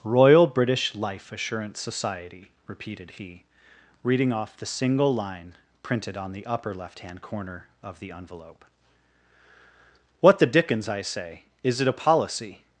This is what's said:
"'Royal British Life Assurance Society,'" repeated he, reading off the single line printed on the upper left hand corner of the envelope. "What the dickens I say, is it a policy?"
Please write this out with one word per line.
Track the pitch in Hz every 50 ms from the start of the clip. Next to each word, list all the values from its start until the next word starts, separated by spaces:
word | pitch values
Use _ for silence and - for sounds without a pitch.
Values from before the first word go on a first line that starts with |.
| -
"'Royal | 110 117 123 131 135 147 165 175
British | 151 123 131 123 120 131 123 - - -
Life | 101 110 101 98 92 - -
Assurance | 110 101 - - 117 110 107 104 95 -
Society,'" | - - - - - 107 95 90 90 87 - 90 98 _ _ _ _
repeated | - 101 _ - 110 104 95 90 82
he, | - - 101 90 87 87 _ _ _ _ _ _ - - _ _ _ _ -
reading | 123 127 127 135 131 120
off | 110 107 - -
the | - 113
single | - - - 131 127 131 135 143 143 131
line | 113 101 98 92 87 85 87 85 - _ _ _ _ -
printed | - 127 110 - 104 90
on | 98 95 95
the | 95 101 -
upper | 120 120 117 - 107 98
left | 92 90 85 - -
hand | - 90 87 87
corner | - - 117 104 98 92 90 85 - _ _ _ -
of | 101 87 -
the | 104 95
envelope. | 87 87 90 85 90 85 80 82 78 _ - _ _ _ _ _ _ _ _ _ _ _ _ _ _ _ _ _ - - - - _ _ _ _ _ _ _ _ _ _
"What | - 180 196 -
the | 165
dickens | 120 113 165 165 - 120 110 101 107
I | 104 101
say, | 98 - - 104 90 85 85 - _ _ _ _
is | - 131 120 120
it | 135
a | 131 131
policy?" | - - 156 165 156 107 - - - 117 101 87 - _ _ _ _